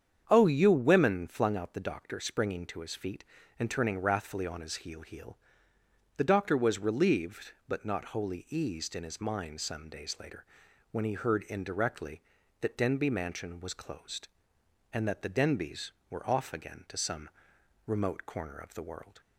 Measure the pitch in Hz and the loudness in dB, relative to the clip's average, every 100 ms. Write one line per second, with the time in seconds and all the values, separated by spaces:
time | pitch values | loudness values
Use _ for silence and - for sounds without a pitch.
0 | _ _ - 220 196 139 202 160 120 190 | _ _ 6 8 8 8 8 8 8 8
1 | 127 92 85 - 110 101 87 - 92 - | 8 2 -4 0 2 2 -4 -6 -6 -8
2 | - 98 - - 104 87 87 85 82 - | -10 -8 -4 -2 -2 -2 -8 -10 -10 -8
3 | 92 104 - - - - 117 - 113 95 | -8 -8 -16 -20 -20 -6 -4 0 0 2
4 | 98 98 - 98 90 85 80 - 87 80 | 2 2 0 -4 -4 -6 -10 -10 -10 -14
5 | 80 92 - - _ _ _ _ _ _ | -14 -14 -14 -18 _ _ _ _ _ _
6 | _ - 139 196 202 139 117 98 104 113 | _ -2 4 4 4 4 4 2 -2 2
7 | 190 95 85 107 - - - 101 104 98 | 4 4 0 -12 -20 -20 -8 -6 -2 -4
8 | - 113 104 90 - 156 147 82 - 92 | -4 -4 -4 -6 -6 -4 -2 -4 -8 -8
9 | 82 - 107 107 80 78 - 78 78 76 | -10 -6 -4 -4 -6 -8 -8 -8 -12 -12
10 | 73 - - - _ - - _ _ 113 | -10 -12 -12 -18 _ -20 -20 _ _ -4
11 | 110 98 120 107 - 104 92 92 117 - | -4 -2 2 2 0 -6 -4 0 -2 -2
12 | 76 78 _ _ _ _ - - 120 135 | -12 -12 _ _ _ _ -6 0 0 2
13 | 143 110 87 85 90 87 90 - - 78 | 0 0 -4 -6 -10 -10 -10 -10 -12 -14
14 | - - - _ _ _ _ _ _ 117 | -12 -14 -14 _ _ _ _ _ _ -2
15 | 107 95 98 101 151 123 73 - - _ | -2 -2 -2 2 2 2 -2 -8 -12 _
16 | _ 87 - 131 - - - - - - | _ -8 0 0 -2 -12 -12 -16 -12 -6
17 | - 80 76 _ _ _ _ _ - 107 | -6 -6 -10 _ _ _ _ _ -4 0
18 | 98 82 - 98 78 71 82 - 82 82 | 0 -2 -8 -8 -8 -12 -12 -12 -10 -12
19 | 98 - _ | -14 -20 _